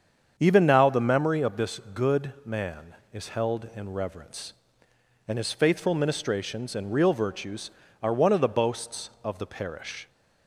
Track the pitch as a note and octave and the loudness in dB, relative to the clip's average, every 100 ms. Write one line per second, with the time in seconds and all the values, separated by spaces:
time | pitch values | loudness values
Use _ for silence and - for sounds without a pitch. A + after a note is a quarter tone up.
0 | _ _ _ _ E3+ G3 D#3+ C3+ C3+ B2+ | _ _ _ _ 6 8 8 8 6 4
1 | A#2 C3+ D3+ D#3 B2 G#2 A2 - G2+ G2+ | 2 2 2 0 -2 -2 -4 -6 -14 -2
2 | C3 C#3+ C#3 - A2+ A2 F#2+ D#2 E2 - | 0 0 -2 -12 -8 -6 -6 -8 -18 -20
3 | _ G#2+ - - A2+ A2+ A2+ A2 G2+ F#2+ | _ -14 -8 -2 -2 -2 -6 -12 -8 -6
4 | F#2+ F2+ C#2+ - - _ _ _ _ _ | -6 -8 -18 -16 -16 _ _ _ _ _
5 | _ _ - A2+ A2 - D#3 E3+ F#3 E3 | _ _ -8 -6 -6 2 2 2 0 0
6 | D3 D3 - G2+ G2 A2 B2 G#2+ G2 B2 | 0 -2 -2 -4 -4 -8 -8 -8 -4 2
7 | F3+ B2+ G#2 - G2 G#2+ - _ _ _ | 2 2 -2 -2 -10 -10 -14 _ _ _
8 | A2 A#2 F3+ G3+ B2+ G#2 A#2 A#2+ - - | -2 2 2 4 2 2 0 -2 -12 -14
9 | - _ A2 F#2+ G2+ - F#2 D#2 - - | -16 _ -8 -6 -10 -8 -10 -10 -12 -14
10 | - _ _ _ | -16 _ _ _